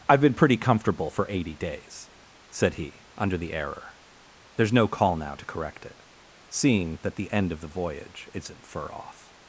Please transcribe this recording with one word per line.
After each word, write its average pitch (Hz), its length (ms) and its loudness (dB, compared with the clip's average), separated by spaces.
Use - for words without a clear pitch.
'I've 139 140 8
been 143 120 8
pretty 131 240 6
comfortable 107 520 2
for 95 200 -2
eighty 85 260 -4
days,' - 540 -10
said - 260 0
he, - 300 -10
'under 92 200 -2
the 82 140 -6
error. 73 460 -8
There's 110 160 2
no 120 140 6
call 95 300 2
now 73 180 -6
to - 120 -14
correct - 400 -10
it, - 160 -18
seeing 92 540 0
that - 140 -6
the 101 160 -8
end 98 200 0
of 76 80 -8
the 80 80 -12
voyage 80 680 -10
isn't - 340 -14
fur - 280 -12
off.' - 440 -18